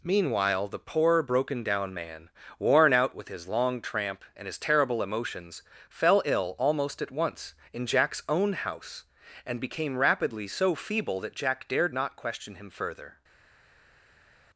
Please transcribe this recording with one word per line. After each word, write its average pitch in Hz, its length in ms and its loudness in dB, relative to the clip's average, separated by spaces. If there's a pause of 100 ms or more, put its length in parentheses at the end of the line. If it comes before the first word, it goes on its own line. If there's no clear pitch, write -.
Meanwhile, 104 640 2
the 101 100 -8
poor 165 420 4
broken 127 420 0
down 98 320 0
man, 82 360 -10 (280)
worn 139 360 6
out 127 220 4
with 107 120 -10
his 90 220 -10
long 123 320 0
tramp 101 420 -4 (120)
and 101 120 -10
his 92 100 -8
terrible 127 460 2
emotions, 95 580 -6 (280)
fell 180 360 4
ill 98 320 0
almost 143 440 0
at 143 100 -4
once, 147 420 -4 (200)
in 123 120 -4
Jack's 127 440 2
own 190 240 2
house, - 500 -8 (420)
and 120 140 -6
became 131 380 -4
rapidly 131 500 0
so 185 260 0
feeble 143 480 -2
that 104 140 -6
Jack 131 320 -4
dared 147 280 0
not 131 240 -4
question 110 400 -8
him 95 140 -14
further. 82 480 -8 (1400)